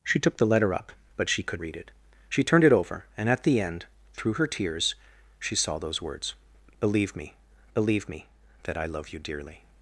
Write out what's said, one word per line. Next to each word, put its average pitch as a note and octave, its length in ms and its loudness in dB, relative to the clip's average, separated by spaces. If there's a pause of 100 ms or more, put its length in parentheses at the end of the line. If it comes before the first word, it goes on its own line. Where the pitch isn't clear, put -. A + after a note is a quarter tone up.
She - 160 0
took - 180 2
the A#2 80 4
letter A2 280 4
up, - 180 -6 (260)
but - 120 -2
she - 140 -2
could - 180 -8
read E2 180 -10
it. - 140 -14 (380)
She - 140 0
turned E3 220 6
it C#3+ 80 10
over, F2+ 320 2 (120)
and G#2+ 120 0
at B2+ 140 2
the C3 180 4
end, E2+ 240 -6 (280)
through A2 220 -2
her D#3 120 0
tears, F2 480 -4 (440)
she - 160 -6
saw D#2+ 240 -2
those D#2+ 220 -6
words - 340 -8 (460)
"Believe G#2 340 2
me D2+ 200 -12 (400)
believe G#2+ 320 0
me, - 200 -12 (380)
that D#2+ 120 -6
I D#2+ 100 -4
love D#2 220 -8
you D#2+ 100 -12
dearly." D2+ 440 -12 (200)